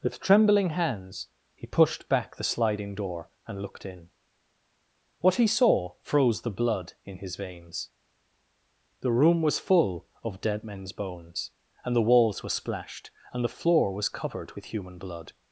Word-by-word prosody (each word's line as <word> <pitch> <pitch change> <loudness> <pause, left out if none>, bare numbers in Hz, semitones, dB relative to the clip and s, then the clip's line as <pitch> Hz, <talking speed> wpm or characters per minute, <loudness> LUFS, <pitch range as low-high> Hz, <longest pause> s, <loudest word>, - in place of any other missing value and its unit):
With - - -2
trembling 205 -2 +6
hands 120 - -3 0.3
he - - -12
pushed - - +3
back - - 0
the - - -9
sliding 105 -3 0
door 90 -5 -6 0.2
and 100 - -7
looked 100 - -9
in. 90 -3 -11 1.1
What 185 +1 +4
he 240 - +4
saw 215 - +3
froze 125 -7 +2
the 120 - -3
blood 110 -4 -2
in 95 -2 -11
his 95 -1 -7
veins. 85 -4 -8 1.1
The 125 - 0
room 165 +8 +5
was 155 -2 +2
full 160 - +2 0.2
of 100 -5 -6
dead 105 -1 -2
men's 95 -3 -9
bones 90 -4 -6 0.3
and 125 -1 -2
the 120 - +5
walls 115 -2 +4
were - - -6
splashed - - -5 0.2
and 125 0 -2
the 120 - +1
floor 165 - +2
was 105 +2 -1
covered - - -7
with - - -11
human 90 -5 -7
blood. 85 -3 -10
105 Hz, 160 wpm, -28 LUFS, 95-130 Hz, 1.1 s, trembling